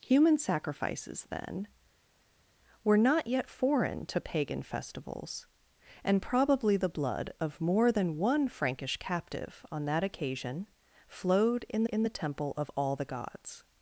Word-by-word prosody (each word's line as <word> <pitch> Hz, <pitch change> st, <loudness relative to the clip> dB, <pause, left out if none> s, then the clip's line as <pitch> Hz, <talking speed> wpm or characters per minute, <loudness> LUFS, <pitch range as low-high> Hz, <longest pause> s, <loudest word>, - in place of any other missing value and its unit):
Human 305 Hz, +4 st, +7 dB
sacrifices, 300 Hz, -, -3 dB
then, 195 Hz, +3 st, -6 dB, 1.2 s
were 210 Hz, -1 st, +6 dB
not 270 Hz, +7 st, +5 dB
yet 255 Hz, +2 st, 0 dB
foreign 265 Hz, +1 st, +1 dB
to -, -, -1 dB
Pagan -, -, -2 dB
festivals, -, -, -8 dB, 0.6 s
and 195 Hz, 0 st, +4 dB
probably 255 Hz, -3 st, +4 dB
the 185 Hz, -1 st, +1 dB
blood 145 Hz, -6 st, -3 dB
of 160 Hz, 0 st, -4 dB
more 205 Hz, +9 st, +5 dB
than 180 Hz, -8 st, 0 dB
one 265 Hz, -, +3 dB
Frankish 130 Hz, -, -2 dB
captive 175 Hz, -2 st, -6 dB
on 155 Hz, -2 st, -4 dB
that 155 Hz, +4 st, +1 dB
occasion 140 Hz, -, -4 dB, 0.4 s
flowed 215 Hz, +6 st, +2 dB
in 220 Hz, +1 st, +1 dB
in 220 Hz, 0 st, +1 dB
the 225 Hz, -, +1 dB
temple 150 Hz, -, -4 dB
of 150 Hz, -, -3 dB
all 140 Hz, 0 st, +1 dB
the 140 Hz, -1 st, -5 dB
gods. -, -, -9 dB
195 Hz, 140 wpm, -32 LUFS, 150-245 Hz, 1.2 s, Human